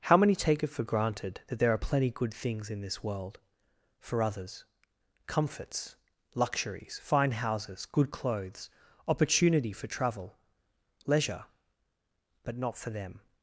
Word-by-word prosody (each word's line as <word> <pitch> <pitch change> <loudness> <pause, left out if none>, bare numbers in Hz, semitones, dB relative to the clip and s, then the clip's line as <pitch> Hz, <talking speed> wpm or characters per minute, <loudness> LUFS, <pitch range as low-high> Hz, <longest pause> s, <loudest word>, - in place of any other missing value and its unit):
How 170 - +9
many 205 +1 +7
take 155 -3 +2
it - - +3
for 145 -5 -4
granted 110 -4 -2
that 125 - -6
there 120 -1 +6
are 110 - +3
plenty 130 +4 +1
good 115 -1 -3
things 110 -2 -5
in 105 -2 -6
this 100 0 -5
world 100 -3 -6 0.6
for 115 -2 -1
others, 100 -4 -4 0.6
comforts, 150 -2 -3 0.4
luxuries, - - -2
fine 140 -2 +4
houses, 110 -4 -3
good 145 -2 +2
clothes, 105 -7 -5 0.4
opportunity 155 - +5
for - - -9
travel, 105 -7 -3 0.7
leisure, 150 +1 +2 1.0
but 120 0 -6
not 125 -2 -3
for 120 - -7
them! 100 -4 -9
115 Hz, 140 wpm, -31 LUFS, 105-140 Hz, 1.0 s, How